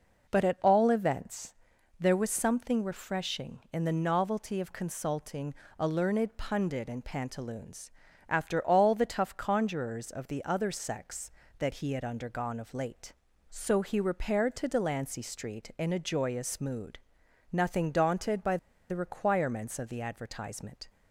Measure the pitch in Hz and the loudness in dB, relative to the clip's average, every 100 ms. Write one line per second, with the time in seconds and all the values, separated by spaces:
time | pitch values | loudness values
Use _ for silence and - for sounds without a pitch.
0 | _ _ _ 196 185 - 190 202 233 226 | _ _ _ 4 4 4 6 8 6 4
1 | 180 131 - - - _ _ _ _ - | 2 0 -6 -14 -14 _ _ _ _ 0
2 | 180 185 220 - 226 240 - 233 196 - | 4 4 2 2 2 2 2 0 0 -6
3 | - 190 180 - 135 - - 160 165 160 | -4 -4 -4 -6 -8 -12 -6 0 2 2
4 | 165 170 190 214 - 196 180 - 175 - | 4 2 2 -2 -2 -4 -4 -4 -6 -4
5 | 160 151 - 147 143 - - - 160 160 | -2 -4 -4 -6 -6 -8 -18 -2 0 2
6 | 180 208 220 - - 208 185 135 117 123 | 2 2 0 -2 -2 0 0 0 -4 -6
7 | - 143 131 - 120 113 - - - - | -6 -6 -4 -6 -8 -8 -10 -16 -18 -20
8 | - - - 160 - 165 - 185 208 220 | -20 -20 -2 -2 2 -2 6 8 8 6
9 | 233 - 190 - - 202 220 170 117 113 | 0 2 -2 -2 0 2 2 0 -2 -4
10 | - - 131 143 - 185 208 - - 107 | -6 -10 -6 -6 0 0 0 -2 -6 -6
11 | - - - - - - 143 - 143 135 | -8 -12 -12 -16 -20 -4 -4 -2 -4 -2
12 | 120 117 120 120 120 117 113 127 127 - | -4 -6 -6 -4 -4 -4 -6 -6 -6 -8
13 | - - _ _ _ - - 202 196 214 | -20 -20 _ _ _ -8 2 2 2 0
14 | 185 180 - 208 240 - 277 247 175 139 | 0 -2 0 2 2 0 0 0 2 0
15 | 135 - - - 117 107 - - 165 180 | -4 -6 -10 -8 -8 -8 -12 -4 -2 -2
16 | 156 156 131 123 123 - 139 120 92 - | 0 0 0 -2 -4 -4 -4 -4 -6 -14
17 | _ _ _ _ _ 175 180 185 165 156 | _ _ _ _ _ 0 0 2 0 4
18 | 160 180 - 208 190 185 _ _ _ 180 | 4 2 0 -2 0 -2 _ _ _ -6
19 | 175 - 202 196 147 113 113 - 117 120 | -4 0 2 4 2 -2 -6 -8 -6 -6
20 | 117 117 117 - 104 104 - - - _ | -6 -6 -10 -8 -10 -10 -12 -14 -20 _
21 | _ | _